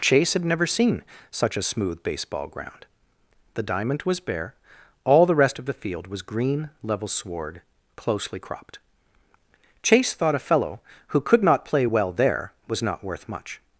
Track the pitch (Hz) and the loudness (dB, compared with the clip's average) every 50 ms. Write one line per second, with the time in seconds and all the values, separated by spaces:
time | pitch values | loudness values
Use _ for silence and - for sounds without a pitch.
0 | - - 135 139 170 - - 185 175 165 165 160 170 156 - - 233 240 139 - | 2 4 4 4 4 2 -2 -2 -2 -2 0 0 0 -2 2 2 2 2 2 0
1 | - - - - - _ - - - 113 - 104 95 - - 117 101 92 82 80 | -6 -14 -20 -20 -20 _ -4 -2 -2 0 0 -4 -6 -4 -4 -2 -2 -2 -4 -6
2 | _ 87 76 71 - _ - 76 71 78 - 71 71 67 - - - _ _ _ | _ -6 -6 -6 -8 _ -8 -8 -8 -8 -10 -12 -12 -12 -16 -20 -20 _ _ _
3 | _ _ _ _ _ _ _ _ _ _ _ - 107 104 95 95 107 123 139 147 | _ _ _ _ _ _ _ _ _ _ _ -8 -4 -4 -4 -2 -2 -2 -4 -2
4 | - 180 180 - _ - 95 82 82 - _ _ _ _ - - - _ _ _ | -2 -4 -4 -4 _ -6 -6 -6 -6 -8 _ _ _ _ -20 -20 -20 _ _ _
5 | _ 127 139 160 175 175 170 147 139 131 - - 127 135 - _ - 104 87 82 | _ 4 6 6 8 6 6 4 4 4 2 -4 -8 -8 -8 _ -6 -6 -6 -6
6 | - 92 98 95 - - 107 113 123 135 143 147 156 147 _ _ - 110 107 95 | -8 -8 -10 -10 -10 -6 -4 -2 0 0 0 -2 -4 -8 _ _ -4 -4 -4 -4
7 | 107 101 - - - 95 87 82 78 78 85 87 _ _ _ _ _ _ _ - | -4 -8 -8 -8 -8 -8 -8 -8 -8 -8 -10 -14 _ _ _ _ _ _ _ -6
8 | - 120 110 101 - - - 95 - - - - - - - - _ _ _ _ | -2 -2 -2 -2 -4 -8 -10 -12 -10 -10 -12 -12 -12 -20 -20 -20 _ _ _ _
9 | _ _ _ _ _ _ _ _ _ _ _ _ _ _ _ _ - - 220 254 | _ _ _ _ _ _ _ _ _ _ _ _ _ _ _ _ 4 6 6 6
10 | 247 - - - 170 160 147 135 - - 170 143 101 76 92 - _ - - - | 6 0 -4 -2 0 0 0 -2 0 0 2 2 2 -2 -6 -12 _ -20 -20 -20
11 | _ _ - 143 - - 233 233 208 175 143 135 - - - 143 127 117 110 110 | _ _ -2 0 4 4 4 6 6 4 4 2 2 -2 0 2 2 2 2 2
12 | 101 92 87 92 127 127 78 - - - _ _ _ - 117 - 117 104 87 - | 2 0 0 2 2 2 2 -2 -6 -10 _ _ _ -6 -6 -2 -2 -4 -4 -4
13 | - 95 87 - - - 104 - - - - - _ _ _ | -6 -8 -8 -8 -8 -10 -12 -10 -10 -14 -18 -18 _ _ _